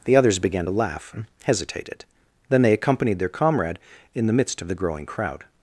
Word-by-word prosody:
The 130 - +5
others 120 -8 +6
began 95 -1 -1
to 90 - -3
laugh, 110 +2 -3
and 110 +1 -11 0.2
hesitated. - - -3 0.4
Then 130 -2 +5
they 110 -3 +6
accompanied 110 -4 +1
their 90 -1 -1
comrade 130 - 0 0.4
in 115 - -1
the 110 - +2
midst 130 +1 +1
of 85 - -12
the 95 - -4
growing 80 -5 -5
crowd. - - -6
105 Hz, 205 wpm, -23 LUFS, 90-125 Hz, 0.4 s, others